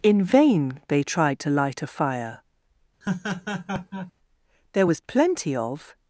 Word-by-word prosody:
In 210 -2 +6
vain 180 - +4
they 145 -1 +2
tried 150 -2 +1
to 150 - -2
light 140 0 0
a - - -5
fire. 125 -7 -4 2.3
There 195 -3 +3
was 165 -3 +1
plenty 290 - +1
of 120 +6 -7
150 Hz, 120 wpm, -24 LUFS, 135-195 Hz, 2.3 s, In